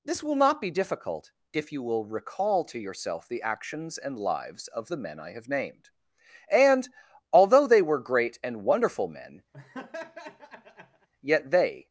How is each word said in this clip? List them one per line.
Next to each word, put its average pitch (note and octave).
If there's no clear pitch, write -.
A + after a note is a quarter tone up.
This D#4+
will D4+
not C#4
be F#3+
difficult C3+
if D3+
you C#3
will A2+
recall E3+
to -
yourself F#2+
the A#2+
actions D3+
and C3+
lives D#2+
of A2+
the E3+
men D#2
I D#2+
have A2+
named. C3
And C4
although G3+
they A3
were D3+
great A#2+
and A#2
wonderful C3+
men, D2
yet C#3
they D3